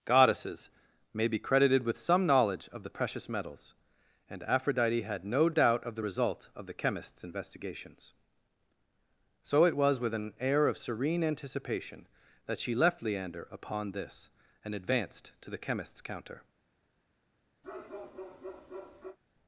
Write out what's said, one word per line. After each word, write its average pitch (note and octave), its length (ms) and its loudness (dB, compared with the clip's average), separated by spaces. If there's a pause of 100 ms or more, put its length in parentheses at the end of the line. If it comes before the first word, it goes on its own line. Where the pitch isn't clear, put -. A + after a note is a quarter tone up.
Goddesses A#2 640 4 (420)
may A2 140 2
be A2+ 100 2
credited C3+ 460 4
with A2+ 140 0
some F#3 280 4
knowledge A#2+ 460 4
of G#2+ 120 -10
the F2 60 -8
precious - 400 -4
metals, F2 460 -6 (540)
and F#2+ 140 -8
Aphrodite A#2+ 600 2
had G2 200 -4
no C3 260 2
doubt B2+ 340 4
of A2+ 120 -6
the A2 80 -4
result G#2 540 -2
of G2+ 120 -10
the F2+ 60 -10
chemist's G2 520 -4
investigations. F2+ 880 -10 (1300)
So D3+ 220 4
it C#3+ 120 2
was C#3 220 2
with A2+ 160 -2
an G#2+ 240 -6
air C#3 280 2
of A#2 100 0
serene C#3+ 460 -2
anticipation C3+ 840 -4 (400)
that A2+ 120 -4
she A#2+ 160 -2
left D#3 280 0
Leander F#2 480 -4
upon G#2 420 -6
this, - 360 -10 (360)
and G#2+ 100 -4
advanced G#2 680 -4
to - 100 -14
the G#2 80 -6
chemist's - 420 -6
counter. F2 420 -12 (3000)